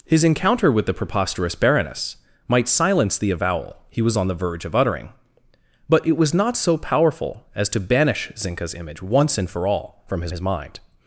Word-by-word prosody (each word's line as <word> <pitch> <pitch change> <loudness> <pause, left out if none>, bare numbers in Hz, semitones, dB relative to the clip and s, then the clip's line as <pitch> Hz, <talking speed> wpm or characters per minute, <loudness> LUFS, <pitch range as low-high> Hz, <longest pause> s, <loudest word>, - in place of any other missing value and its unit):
His 160 0 +4
encounter 185 - +4
with 105 -5 +1
the - - -1
preposterous 85 -2 -3
baroness - - +1 0.3
might 120 0 +3
silence 150 - +3
the 105 -2 -1
avowal 90 - -3
he - - -4
was 115 -1 +2
on 95 - +1
the 95 - -1
verge 85 -1 -5
of - - -7
uttering, - - 0 0.7
but 160 +1 +4
it 165 - +2
was 160 -2 +3
not 210 +7 +2
so 170 -3 +2
powerful 155 -8 0
as 105 0 0
to 115 - -1
banish 125 +8 +1
Zinka's 85 -5 -5
image 85 0 -13
once 135 +9 +2
and 95 -4 -2
for - - -4
all - - -4
from 85 - -4
his 85 0 -6
his 90 -1 -8
mind. 95 0 -5
110 Hz, 195 wpm, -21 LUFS, -, 0.7 s, His